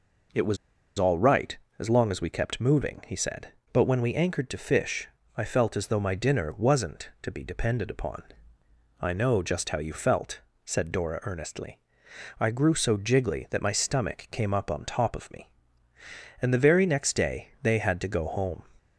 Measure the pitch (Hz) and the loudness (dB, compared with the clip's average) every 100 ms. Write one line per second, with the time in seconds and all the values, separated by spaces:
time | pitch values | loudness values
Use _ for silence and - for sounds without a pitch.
0 | _ _ _ 117 95 101 _ _ _ - | _ _ _ 0 0 -2 _ _ _ 2
1 | 92 85 120 131 - - _ - 107 120 | 2 4 4 4 0 -12 _ -8 2 2
2 | 113 92 82 - - - 120 147 - - | 2 0 -2 -2 -4 0 2 2 0 -8
3 | - 95 - - - _ _ 127 110 127 | -10 -6 -6 -6 -14 _ _ 2 4 2
4 | 120 127 180 175 127 - - 127 - - | 0 0 0 -2 -4 -8 0 0 0 -8
5 | - _ _ - 107 131 113 104 - 107 | -10 _ _ -8 -2 0 0 -2 -2 0
6 | 98 95 127 131 78 104 113 143 90 - | 0 0 2 2 -2 0 2 2 0 -8
7 | - _ - 76 67 - 117 120 95 - | -18 _ -10 -10 -10 -2 -2 0 -4 -6
8 | 76 - - - - _ _ _ _ _ | -8 -8 -16 -20 -20 _ _ _ _ _
9 | 90 90 127 110 85 87 - 78 78 - | -4 0 2 2 0 -4 -2 -4 -4 -2
10 | 127 104 - - _ _ - - 82 98 | 0 0 -2 -14 _ _ -4 -4 -2 -2
11 | 82 80 107 85 76 - - - _ _ | -2 -4 -6 -8 -8 -10 -12 -14 _ _
12 | - - - - 113 120 151 160 - 104 | -20 -18 -18 -2 -2 2 2 4 2 2
13 | 101 135 117 69 - - 101 - - 139 | 4 4 4 -4 -4 -2 0 0 0 0
14 | 92 - - - 104 98 - 76 - - | -2 -6 -10 -4 0 0 -2 -6 -4 0
15 | 113 - - 50 - _ _ _ _ _ | 0 -2 -12 -18 -20 _ _ _ _ _
16 | - - - - 123 123 143 175 190 135 | -18 -18 -18 -4 0 6 6 6 4 2
17 | - - 80 64 - _ 110 110 104 92 | 0 0 0 -2 -10 _ 2 2 2 0
18 | 95 92 80 - 95 78 - - _ | -2 -2 -2 -2 -4 -6 -14 -20 _